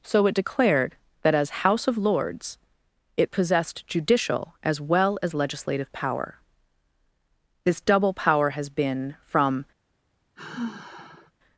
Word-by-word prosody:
So 210 Hz, -2 st, +3 dB
it 200 Hz, -, +2 dB
declared 195 Hz, -, +2 dB, 0.3 s
that, 155 Hz, 0 st, +4 dB
as 145 Hz, 0 st, -1 dB
House 205 Hz, +7 st, +3 dB
of 255 Hz, -3 st, +1 dB
Lords, 210 Hz, 0 st, -1 dB, 0.6 s
it 470 Hz, -, +2 dB
possessed 180 Hz, -3 st, 0 dB
judicial 170 Hz, -1 st, 0 dB
as 155 Hz, -1 st, -1 dB
well 190 Hz, +6 st, +2 dB
as 175 Hz, -2 st, -3 dB
legislative 145 Hz, -1 st, -3 dB
power. -, -, -5 dB, 1.3 s
This 180 Hz, -1 st, +1 dB
double 200 Hz, -1 st, +4 dB
power 150 Hz, -5 st, +3 dB
has 145 Hz, 0 st, -6 dB
been, 140 Hz, -1 st, -3 dB
from 135 Hz, -3 st, +1 dB
165 Hz, 115 wpm, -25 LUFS, 145-195 Hz, 1.3 s, that